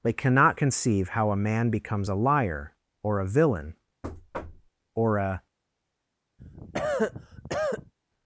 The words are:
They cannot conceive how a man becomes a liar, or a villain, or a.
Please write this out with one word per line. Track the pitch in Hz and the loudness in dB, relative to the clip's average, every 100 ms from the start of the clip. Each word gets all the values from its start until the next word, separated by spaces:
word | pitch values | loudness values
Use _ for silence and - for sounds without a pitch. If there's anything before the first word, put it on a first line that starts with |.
They | 120 | -2
cannot | - 135 127 156 - | 0 2 6 6 4
conceive | 143 - 123 101 92 | 0 2 0 2 0
how | 117 107 | 0 0
a | 101 | 2
man | 104 110 120 | 0 2 0
becomes | 107 - 107 98 | 0 -2 -4 -2
a | |
liar, | 98 123 143 104 73 76 _ _ _ | 0 2 2 0 -4 -8 _ _ _
or | 107 101 | -2 -2
a | 95 | 0
villain, | 120 160 92 76 - _ _ - - - - - - _ _ _ | 2 4 2 -6 -14 _ _ -14 -14 -12 -12 -12 -18 _ _ _
or | - 113 104 | 0 2 2
a. | 98 92 _ _ _ _ _ _ _ _ _ _ - - - - 605 539 427 - - - - 571 622 - - _ _ _ | 0 -4 _ _ _ _ _ _ _ _ _ _ -20 -18 -10 -6 -4 -2 -4 -6 -20 -20 -8 -4 -4 -6 -12 _ _ _